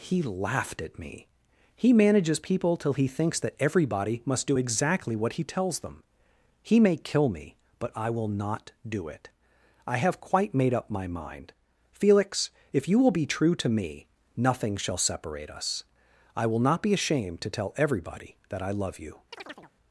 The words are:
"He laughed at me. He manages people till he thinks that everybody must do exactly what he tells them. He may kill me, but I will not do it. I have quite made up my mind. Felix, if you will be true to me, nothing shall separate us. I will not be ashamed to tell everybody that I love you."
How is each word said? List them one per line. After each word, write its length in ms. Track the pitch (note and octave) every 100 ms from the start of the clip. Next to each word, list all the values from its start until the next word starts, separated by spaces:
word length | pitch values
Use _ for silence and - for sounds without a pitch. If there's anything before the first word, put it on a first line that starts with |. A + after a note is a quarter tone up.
"He 220 | - F#3
laughed 580 | C#3 F#2 G#2 B2+ - -
at 160 | D#2+ -
me. 300 | D#2+ - _ _ _ _ _
He 180 | _ A#3
manages 460 | A3+ G#3 G#3 D#3+ D3+
people 360 | - F#3+ F3
till 180 | E3+ D3
he 140 | C3+ C3+
thinks 320 | - D#3+ -
that 160 | A2+ -
everybody 600 | C#3+ F#3 C#3 G2+ G2+ A#2
must 240 | C3 B2+ -
do 100 |
exactly 600 | C#3 B2+ A2 D3 F#3 -
what 180 | A2 A#2
he 100 | -
tells 360 | D#3 - F#3 D3+
them. 240 | - C#2+ _ _ _ _ _ _
He 180 | - A3+
may 180 | G#3 D#3+
kill 320 | - D3 C#3+
me, 280 | D#2+ D2 _ _ _
but 120 | A#2 A#2
I 140 | A2+
will 160 | A#2 A2
not 460 | G2+ G#2 A2+ - _ A2+
do 200 | G#2+ D#2
it. 240 | C#2+ - _ _ _ _ _ -
I 100 | B2
have 240 | F3 -
quite 320 | - F#3+ G#3
made 200 | C3+ C3
up 180 | A#2+ -
my 160 | G2+ F#2
mind. 460 | F2 C#2+ C#2 C2 _ _ _ _
Felix, 600 | - G3+ G3+ G3 - - _ _
if 140 | C#3+ -
you 120 | A3
will 120 | C4
be 140 | F3
true 300 | C#3+ - D#3
to 140 | E3+ C3
me, 380 | A2 F2 D2 _ _ _
nothing 420 | - B2+ B2 A2+ G2
shall 220 | - F#2
separate 500 | - F2+ D#2+ D2 D2+
us. 340 | - - - - _ _ _ _
I 100 | -
will 140 | A2+ A2+
not 240 | B2+ E3+
be 100 | G#3+
ashamed 480 | F#3+ - D3 F#2 E2+
to 80 | G#2+
tell 240 | - G2
everybody 640 | - D3 A2 D#2+ - - _ _
that 120 | G2
I 80 | F#2
love 300 | G#2 F#2+ -
you." 220 | D#2 - _ - F#4 C#4+ D#3+ _ _